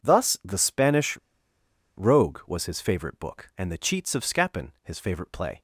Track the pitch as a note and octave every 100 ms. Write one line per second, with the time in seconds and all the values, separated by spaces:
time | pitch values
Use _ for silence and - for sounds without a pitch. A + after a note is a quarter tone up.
0 | - G3+ - - F#2 F#2+ - - C#3 D3
1 | - - _ _ _ _ _ _ _ -
2 | G2+ C#3+ E2+ C#2 - F2 - E2+ - F2+
3 | D#2+ _ - - - - F2+ E2 - F#3
4 | - C3 - - F3+ - C2 _ - -
5 | G#2 E2+ - - D#2+ G1+